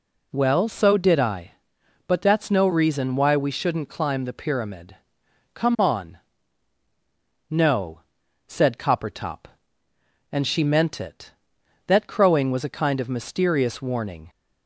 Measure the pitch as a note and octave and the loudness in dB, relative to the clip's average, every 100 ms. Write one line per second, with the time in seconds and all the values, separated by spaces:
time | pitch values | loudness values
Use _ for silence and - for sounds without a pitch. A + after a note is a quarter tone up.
0 | _ _ _ C3+ C3+ C#3+ A3 - G3+ G3+ | _ _ _ -2 2 2 0 2 2 4
1 | F#3 D#3 A#2+ F#2+ F2 _ _ _ _ _ | 4 4 2 -2 -10 _ _ _ _ _
2 | - F3+ G3 G#3 - G3 F#3+ E3 D#3+ C#3+ | -4 0 2 2 2 2 2 2 0 0
3 | C3 C3 C#3+ D3 C#3 - F3+ D#3+ C#3+ - | -4 0 2 2 -2 -4 -4 -4 -8 -4
4 | D3+ C3+ B2 - - C3+ G#2+ F#2 F2+ - | -4 -2 -6 -6 -6 -4 -6 -10 -16 -20
5 | _ _ _ _ _ - A#3+ A#3+ F3+ G#2+ | _ _ _ _ _ -4 -2 2 0 0
6 | E2+ F2+ _ _ _ _ _ _ _ _ | -6 -18 _ _ _ _ _ _ _ _
7 | _ _ _ _ _ D#3 D#3+ A#2 F2 D#2 | _ _ _ _ _ 2 2 2 -2 -12
8 | _ _ _ _ _ - D3 - - B2+ | _ _ _ _ _ 2 2 2 -2 0
9 | A2 - F#2 D#2 - _ _ _ _ _ | -2 -8 -10 -10 -18 _ _ _ _ _
10 | _ _ _ C#3+ C#3 - D3 D3+ D#3+ - | _ _ _ -4 -2 -2 0 0 0 -4
11 | F2 _ - _ _ _ _ _ - G3 | -12 _ -20 _ _ _ _ _ 0 0
12 | - - F#3+ D#3 C3+ B2+ C3 - D3 C3+ | 2 2 4 4 2 -2 -4 -2 -2 -2
13 | A#2+ B2 - - F3+ D3+ B2 - C3 B2 | -2 -6 -6 -2 0 2 0 -2 -6 -4
14 | G#2 E2 D#2+ _ _ _ | -6 -10 -18 _ _ _